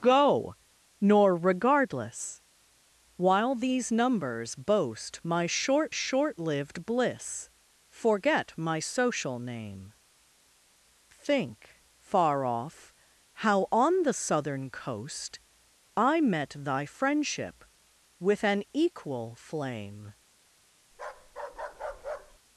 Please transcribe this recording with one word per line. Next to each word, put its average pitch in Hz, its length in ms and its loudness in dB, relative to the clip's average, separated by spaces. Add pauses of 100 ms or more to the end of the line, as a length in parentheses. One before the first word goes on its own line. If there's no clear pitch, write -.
Go! 240 540 4 (480)
nor 202 320 8
regardless, 180 1040 0 (720)
while 196 400 2
these 254 360 -2
numbers 170 640 0
boast 139 680 -2
My 170 240 0
short 277 460 0
short 277 480 -2
lived 151 460 -4
bliss, 226 640 -4 (380)
forget 208 680 0
my 160 240 -2
social 156 580 -2
name; 107 560 -12 (1200)
Think, - 680 -4 (160)
far 147 480 2
off, 120 480 -6 (520)
how 202 280 4
on 330 300 4
the 277 100 2
Southern 139 580 -4
coast - 680 -10 (580)
I 277 240 2
met 170 360 0
thy 143 280 -2
friendship 269 800 -4 (560)
with 202 240 0
an 202 300 0
equal 127 640 -4
flame! 104 800 -10 (2500)